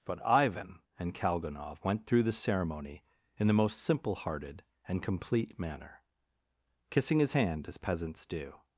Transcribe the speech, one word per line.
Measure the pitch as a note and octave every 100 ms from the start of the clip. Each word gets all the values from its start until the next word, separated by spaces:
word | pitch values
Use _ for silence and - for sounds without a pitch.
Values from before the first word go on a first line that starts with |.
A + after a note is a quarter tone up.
But | - F2
Ivan | - C3 C#3 E2 F2 - _ -
and | F2
Kalganov | - F#2 F2 E2 D2 D2 D2
went | F#2 G#2+
through | - A#2+
the | A2+
ceremony | A2 - F#2+ E2+ D2+ C#2+ D2 _ _ _ _
in | G#2+
the |
most | G#2 G#2+ -
simple | - D3+ - F#2+
hearted | - D2+ C#2+ C#2+ _ _ -
and | F#2
complete | - F#2 - A#2+ - -
manner, | E2 D2 - - _ _ _ _ _ _ _ _ _
kissing | C#3 - D#3
his | C#3+
hand | D3 A#2 D#2 D2+
as | -
peasants | - E2+ E2 D#2+
do. | - E2 C#2 - _